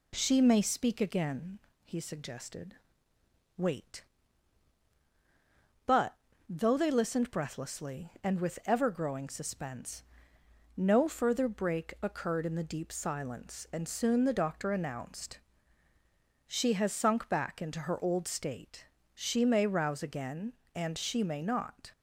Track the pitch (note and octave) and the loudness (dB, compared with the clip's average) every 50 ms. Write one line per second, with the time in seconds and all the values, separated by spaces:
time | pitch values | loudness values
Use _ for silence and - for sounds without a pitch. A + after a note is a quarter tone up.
0 | _ _ - - - - C4 C4 C4 B3 A3+ G#3+ G3 - - - - A#3+ A3 - | _ _ -4 -4 2 4 6 8 8 8 8 8 6 2 0 0 0 0 2 2
1 | A3 E3+ - F#3 D#3+ D3 C#3 B2 D#3+ F3+ G3 G#3 _ _ _ _ _ - - E3 | -2 0 2 0 0 0 -2 -4 -6 -10 -12 -14 _ _ _ _ _ -8 -8 -8
2 | - - E3 D3+ C#3+ - A#2+ A#2+ - - - - - F#3 - - _ _ _ _ | -6 -6 -10 -10 -10 -10 -10 -10 -12 -12 -12 -12 -12 -12 -16 -20 _ _ _ _
3 | _ _ _ _ _ _ _ _ _ _ _ - F3 F3+ C#3+ A2+ _ _ - - | _ _ _ _ _ _ _ _ _ _ _ -2 -2 -2 -2 -2 _ _ -20 -20
4 | - _ _ _ _ _ _ _ _ _ _ _ _ _ _ _ _ _ _ _ | -20 _ _ _ _ _ _ _ _ _ _ _ _ _ _ _ _ _ _ _
5 | _ _ _ _ _ _ _ _ _ _ _ _ _ _ _ _ _ - C4 B3 | _ _ _ _ _ _ _ _ _ _ _ _ _ _ _ _ _ 4 4 4
6 | C#3 - - _ _ _ _ _ _ - F3+ D#3 A3 A3 B3+ C#4+ E4 D#4 C#4 A#3+ | 4 2 -4 _ _ _ _ _ _ -10 -4 2 2 4 4 4 2 4 4 2
7 | A3+ - - B3+ A#3+ - - F#3 D3 B2+ - - C3 - - - D#3 C#3 C3 C#3+ | 2 2 0 -2 -2 0 -2 -4 -4 -4 -6 -10 -10 -10 -8 -10 -8 -10 -10 -10
8 | E3+ E3 - - - G3 F#3+ F3 F3+ E3+ - - - - A3+ A#3 C#4 B3 F3 E3+ | -12 -14 -16 -4 -2 0 0 2 0 -2 -4 -4 0 0 2 2 2 0 0 -2
9 | D#3+ C#3+ C3+ C3+ C#3 C3+ - - D3+ - - - D3 C3+ C3 A#2+ - - - - | -4 -4 -4 -6 -8 -10 -10 -10 -10 -10 -8 -8 -10 -10 -10 -10 -12 -12 -14 -14
10 | - _ - - - _ _ _ _ _ - - _ _ - - F#3 G3 G3+ A#3+ | -16 _ -20 -20 -20 _ _ _ _ _ -20 -20 _ _ -4 0 4 6 8 8
11 | D#4 D#4+ - - A#3+ A#3+ A#3+ B3 C4 B3 G#3 - F#3+ F3+ E3 E3 D#3+ - - - | 6 4 0 0 2 2 4 2 2 0 0 0 0 0 0 0 -4 -6 -10 -6
12 | - G3+ - - - F3 E3 E3 D#3+ E3+ E3 E3 E3 D#3+ D#3+ D#3 E3 - - - | -6 -6 -6 -4 -2 -2 0 0 0 -2 -2 -2 -4 -4 -4 -6 -6 -6 -8 -6
13 | - E3+ D3 C#3+ C#3 B2+ A#2+ - - - - - - - - E3 E3 - - - | -4 -4 -4 -4 -4 -6 -8 -10 -12 -14 -16 -16 -12 -8 -6 -6 -6 -6 -2 0
14 | B3 A3+ A#3 A#3+ B3+ C4+ A#3+ G3 E3 D#3 - - - G3 G3+ G3 E3+ C#3+ A#2+ A#2 | 2 4 4 4 4 4 4 2 0 0 -2 -4 -2 -2 0 0 -2 -2 -4 -6
15 | - - - - - - - - _ _ _ _ _ _ _ _ _ _ _ _ | -10 -12 -12 -14 -14 -14 -16 -20 _ _ _ _ _ _ _ _ _ _ _ _
16 | _ _ _ _ _ _ _ _ _ _ - - - A#3+ A3 F3+ G#3+ G3 - - | _ _ _ _ _ _ _ _ _ _ -6 0 2 2 4 4 2 0 0 2
17 | - A3 A3 A#3 - _ F#3+ D#3 C3 - - - F3 D#3 D3 E3 C#3+ D#3 E3+ - | 2 4 4 2 0 _ 0 0 0 -4 -6 -8 -8 -6 -6 -6 -2 -2 -2 0
18 | - F3+ F3 F3+ E3+ - - - - D#3 B2 - - _ - - - _ _ _ | 2 0 0 0 -2 -4 -8 -4 -4 -6 -6 -6 -12 _ -20 -20 -20 _ _ _
19 | _ _ _ - - - - A#3 A#3+ B3 A#3 G#3 G#3 G#3 F#3+ F3 D#3 D3 D3 C#3+ | _ _ _ -8 -6 -2 2 4 4 6 6 4 4 2 2 2 0 0 -2 -4
20 | - D3 - C#3+ C3+ B2+ C#3 D#3+ G3 A#3+ - _ _ _ _ E3+ E3+ D#3+ D#3+ - | -8 -6 -6 -6 -6 -6 -6 -6 -8 -10 -10 _ _ _ _ -4 -4 -4 -4 -4
21 | - - - A#3 G#3+ E3+ D3+ C#3+ D3+ G3+ B3 A3+ - - - _ - - _ _ | -6 -2 0 0 0 0 -2 -2 -2 -2 -2 -2 -2 -6 -12 _ -20 -20 _ _